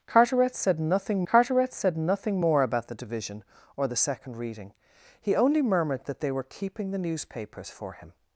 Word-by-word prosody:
Carteret 250 +2 +5
said 180 -4 +1
nothing 190 +4 0
carteret 255 +4 +4
said 185 -4 0
nothing 195 +4 -1
more 160 -5 +4
about 120 -3 -1
the 120 - -8
division 110 -3 -8 0.3
or 140 -1 0
the 125 - -7
second 130 -1 0
reading; 110 -4 -9 0.4
he 200 - 0
only 290 +5 +4
murmured 160 - 0
that 140 -3 -7
they 145 -3 -2
were 135 0 -3
keeping 195 - -7
the 195 - -3
newspapers 160 - -7
for - - -10
him. - - -19
160 Hz, 180 wpm, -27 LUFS, 125-200 Hz, 0.4 s, Carteret